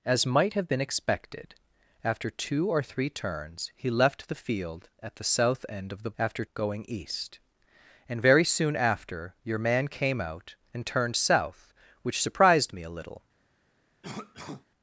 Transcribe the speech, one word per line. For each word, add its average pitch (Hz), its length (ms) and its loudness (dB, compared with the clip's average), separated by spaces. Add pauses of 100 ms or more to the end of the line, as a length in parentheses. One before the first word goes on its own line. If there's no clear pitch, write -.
As 123 220 2
might 147 300 2
have 190 160 -2
been 131 100 0
expected, - 760 -4 (500)
after 113 260 -2
two 160 380 -2
or 160 120 2
three 135 280 -4
turns 82 640 -8
he 127 160 -2
left 123 380 2
the 156 60 -4
field 90 540 -6 (120)
at 110 160 -12
the 107 80 -10
south 123 420 2
end 98 240 -8
of 101 120 -10
the 110 160 -4
after, 113 340 -2
going 107 320 -4
east; - 540 -10 (680)
and 117 140 -6
very 139 240 8
soon 151 320 0
after 95 680 -2
your 110 160 -2
man 120 300 0
came 135 320 -2
out 82 360 -8 (180)
and 117 100 -6
turned 120 320 -2
south, - 560 0 (300)
which - 180 -4
surprised 175 500 6
me 90 120 -12
a 82 100 -10
little. 82 300 -12 (1600)